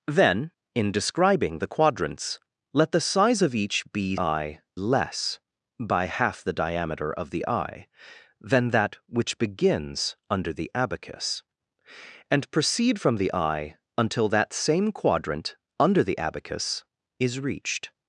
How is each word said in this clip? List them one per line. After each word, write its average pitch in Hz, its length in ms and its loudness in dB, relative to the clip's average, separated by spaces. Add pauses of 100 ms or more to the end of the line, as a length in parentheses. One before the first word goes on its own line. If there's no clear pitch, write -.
Then, 147 440 2 (220)
in 104 180 0
describing 107 680 0
the 98 80 -2
quadrants, 101 720 0 (340)
let 156 180 4
the 170 100 2
size 208 400 2
of 147 120 2
each 104 380 -2
be 95 260 -2
eye 78 420 -2 (160)
less, 104 640 -2 (400)
by 95 280 0
half 107 360 -2
the 92 100 -2
diameter 80 600 -2
of 78 180 -6
the 85 160 -4
eye, - 400 -4 (540)
than 123 280 2
that 107 280 2 (100)
which - 320 -2
begins 101 800 -2 (140)
under 87 220 0
the 80 220 -6
abacus, - 680 -4 (880)
and 143 200 0
proceed 233 500 0
from 123 180 2
the 95 160 0
eye 78 420 -2 (220)
until 110 320 2
that 107 240 2
same 190 380 0
quadrant 82 640 -2 (240)
under 175 240 6
the - 140 0
abacus 78 680 -6 (360)
is 127 200 -2
reached. - 520 -6 (180)